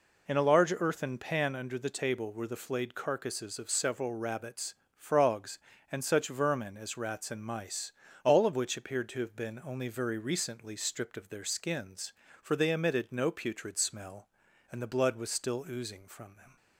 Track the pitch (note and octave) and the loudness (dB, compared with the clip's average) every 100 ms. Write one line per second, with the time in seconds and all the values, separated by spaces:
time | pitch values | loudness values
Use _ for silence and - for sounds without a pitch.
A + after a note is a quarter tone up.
0 | _ _ - C#3+ C#3+ D#3 E3+ F3+ E3 D3+ | _ _ 0 4 8 8 8 4 0 0
1 | C#3 B2+ - D#3+ C#3+ C3 B2+ B2+ C3+ - | -4 -6 -2 2 2 0 -4 -4 -4 -2
2 | C3+ B2 A2 G#2+ A2+ A#2+ - B2+ B2 - | 0 0 -2 -4 -6 -6 -4 -2 -2 -4
3 | - C3+ B2+ - G#2+ - A#2 - C3+ A#2+ | -4 -2 -4 -6 -8 -10 -4 0 0 0
4 | B2+ A2+ A#2 A2+ A#2 - - - _ _ | -4 -2 -4 -4 -6 -10 -10 -12 _ _
5 | - D3+ C#3 G#2+ G2+ - - - _ C3+ | 4 8 8 6 -4 -14 -18 -20 _ -6
6 | - D#3 D3+ C3 C#3+ C#3 G2+ G2+ G#2+ - | 4 4 2 0 2 2 -2 -8 -10 -6
7 | A2+ G#2+ - A2 A2 A#2 F#2+ - - _ | -4 -6 -8 -8 -6 -6 -6 -8 -8 _
8 | - - C3 D3+ A3 B2+ B2 - - C3 | -20 0 6 6 6 2 -2 -4 -4 -4
9 | A#2 C3 A2+ G#2+ A2+ A2+ C#3+ B2+ B2 A2+ | -4 -4 -4 -4 -8 -8 -10 -6 -6 -2
10 | A#2+ A2 A#2 - - A2+ A2 G#2 - - | -2 -2 -2 -2 -4 -8 -12 -6 -6 -4
11 | A#2+ - G2 G#2 F#2+ - E3 D#3+ F#2+ F#2 | -6 -8 -10 -8 -6 -4 -2 -4 -6 -12
12 | - _ - - - D3 D#3 D#3+ E3 C3 | -12 _ -20 -20 -4 2 2 4 2 2
13 | - B2 C#3+ - A#2+ G#2+ G#2+ F#2+ - A2 | -2 0 0 0 -6 -4 -6 -4 -4 -4
14 | F#2+ G2+ - _ _ _ _ A#2+ A#2+ B2+ | -12 -14 -20 _ _ _ _ -8 -4 4
15 | C3 A2+ A2+ - C3 A#2+ C#3 B2 A2+ G2 | 2 2 -6 -4 -2 -4 -4 -6 -6 -10
16 | G2 - G#2 G2+ C3+ C3 _ | -16 -16 -16 -18 -20 -20 _